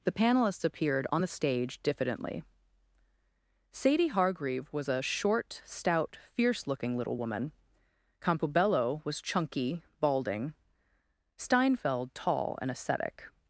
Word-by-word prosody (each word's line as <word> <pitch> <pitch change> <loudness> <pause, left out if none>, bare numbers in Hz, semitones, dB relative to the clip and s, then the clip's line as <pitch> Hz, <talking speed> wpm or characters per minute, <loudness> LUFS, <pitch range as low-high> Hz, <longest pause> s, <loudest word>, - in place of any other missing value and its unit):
The 185 - +2
panelists 225 -3 +3
appeared 145 -4 +1
on 160 +4 +2
the 185 - +1
stage 130 -7 -1
diffidently. 145 - -2 1.3
Sadie 310 +5 +4
Hargreave 155 - 0
was 145 -2 -4
a 130 -1 +1
short, 205 - 0
stout, 165 -4 0 0.2
fierce 240 -6 +2
looking 125 -3 -2
little 120 - -3
woman; 120 +4 -4 0.7
Campobello 165 - +2
was 150 0 -3
chunky, 160 -3 -2 0.2
balding, 135 -2 0 0.8
Steinfeld 250 - +2
tall - - -1
and - - -3
ascetic. - - -3
150 Hz, 110 wpm, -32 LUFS, 130-190 Hz, 1.3 s, Sadie